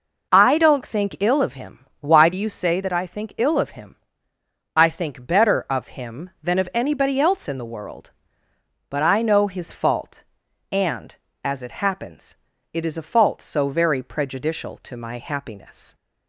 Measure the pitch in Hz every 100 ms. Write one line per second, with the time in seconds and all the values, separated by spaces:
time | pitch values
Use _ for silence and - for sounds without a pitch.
0 | _ _ _ 190 214 302 320 285 - 214
1 | 202 - 208 294 175 131 101 - _ _
2 | 143 156 165 185 208 - 180 175 185 175
3 | 180 208 214 - 254 311 139 - 104 -
4 | _ _ _ _ _ _ _ - 165 -
5 | 165 131 123 180 220 143 - 135 - -
6 | 120 117 180 _ - 180 180 233 269 269
7 | 277 269 311 392 - 135 117 113 98 62
8 | - _ _ _ _ _ _ _ _ 143
9 | 156 208 226 208 202 180 175 - 151 113
10 | - - _ _ _ _ _ 196 185 117
11 | 73 - _ _ 139 139 123 - 202 185
12 | 95 80 - - _ _ _ 165 160 156
13 | - 233 175 - - 151 143 147 165 139
14 | - - 139 131 147 160 104 - - 120
15 | 117 120 - 147 - 101 - - - -
16 | _ _